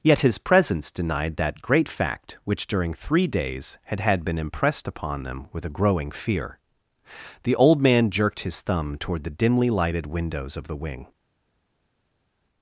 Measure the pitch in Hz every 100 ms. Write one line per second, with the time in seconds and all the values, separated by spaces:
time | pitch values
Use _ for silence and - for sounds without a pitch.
0 | 156 147 135 - - 185 - 80 - -
1 | 82 73 80 80 76 - - 147 151 -
2 | 80 - - - - 104 - 98 85 82
3 | - 160 175 98 67 65 - - - 98
4 | 104 92 82 82 78 - 143 147 - -
5 | 78 71 65 65 69 85 80 78 101 90
6 | 71 - - 92 58 - _ _ _ _
7 | _ - - - 120 123 139 151 135 120
8 | 113 98 107 - 95 - - 90 73 73
9 | - 85 76 73 117 123 123 104 85 85
10 | 76 85 82 78 67 78 67 76 78 64
11 | 65 _ _ _ _ _ _ _ _ _
12 | _ _ _ _ _ _